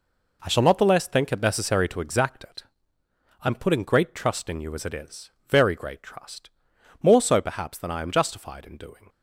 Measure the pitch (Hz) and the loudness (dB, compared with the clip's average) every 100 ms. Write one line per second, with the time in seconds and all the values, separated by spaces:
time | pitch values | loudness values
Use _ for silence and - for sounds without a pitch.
0 | _ _ _ _ - - 131 185 202 185 | _ _ _ _ -2 2 4 4 4 4
1 | - 131 139 101 110 110 104 98 90 92 | 2 -2 0 0 0 -2 0 0 0 -2
2 | 78 107 131 _ - - _ _ _ _ | -2 0 -2 _ -20 -20 _ _ _ _
3 | _ _ _ _ 131 120 196 147 98 123 | _ _ _ _ -6 -4 -2 -2 2 2
4 | 175 - 123 - - 82 78 78 85 80 | 2 -2 -4 -4 -8 -8 -8 -8 -8 -10
5 | - - - _ _ 139 117 82 71 69 | -12 -20 -20 _ _ 4 4 0 -8 -12
6 | - - - - _ _ _ _ _ _ | -18 -20 -18 -20 _ _ _ _ _ _
7 | 165 240 - 110 78 - 85 - 87 85 | 6 6 6 2 0 -8 -10 -10 -8 -6
8 | 82 85 80 - - 67 - 78 - - | -2 -2 -2 -6 -16 -18 -18 -18 -18 -18
9 | - _ | -20 _